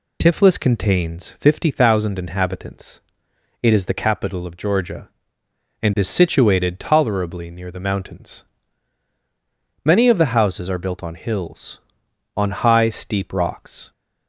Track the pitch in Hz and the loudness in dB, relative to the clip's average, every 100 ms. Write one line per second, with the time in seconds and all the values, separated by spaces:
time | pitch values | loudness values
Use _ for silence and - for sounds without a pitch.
0 | _ _ 170 - 196 - 131 120 104 92 | _ _ 0 4 2 4 0 0 0 0
1 | 82 82 - - 147 156 160 - 120 110 | -2 -8 -14 2 2 2 -4 2 4 4
2 | 107 92 87 95 92 90 - - - - | 0 -4 -6 -2 -2 -4 -12 -16 -20 -20
3 | _ _ _ _ _ _ 117 107 92 - | _ _ _ _ _ _ 2 2 0 -2
4 | 113 107 95 90 87 85 104 98 87 87 | -2 -2 -4 -6 -8 -6 -2 -2 -2 -10
5 | 95 _ _ _ _ _ _ _ 107 101 | -14 _ _ _ _ _ _ _ 0 0
6 | 95 - 180 - 113 95 90 90 - 156 | 0 2 2 4 4 4 0 -6 2 2
7 | 131 98 87 87 85 87 90 90 98 98 | 2 -2 -4 -8 -10 -12 -12 -6 -4 -4
8 | 92 - - - _ _ _ _ _ _ | -6 -16 -18 -20 _ _ _ _ _ _
9 | _ _ _ _ _ _ _ _ - 190 | _ _ _ _ _ _ _ _ 2 4
10 | 247 196 147 117 104 92 92 90 92 90 | 4 4 2 2 2 0 -4 -4 -4 -6
11 | 85 82 - 104 82 - - - _ _ | -8 -8 -4 -4 -4 -12 -18 -18 _ _
12 | _ _ _ - 101 95 120 113 113 - | _ _ _ -4 -4 0 2 4 2 -4
13 | - 101 - 92 87 - - - - _ | -6 -6 -4 -2 -2 -4 -18 -20 -20 _
14 | _ _ | _ _